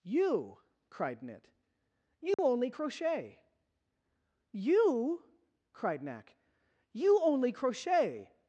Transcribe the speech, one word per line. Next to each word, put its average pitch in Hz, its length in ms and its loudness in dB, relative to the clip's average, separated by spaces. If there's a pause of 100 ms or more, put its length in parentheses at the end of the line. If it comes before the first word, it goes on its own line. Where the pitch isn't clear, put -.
"You?" 240 540 0 (320)
cried 127 320 -6
Knit. 120 300 -16 (720)
"You 381 240 0
only 247 260 0
crochet!" 294 760 -6 (1040)
"You?" 294 720 2 (500)
cried 156 300 -4
Knack. 120 340 -12 (540)
"You 392 320 4
only 269 300 2
crochet!" 247 800 -2 (160)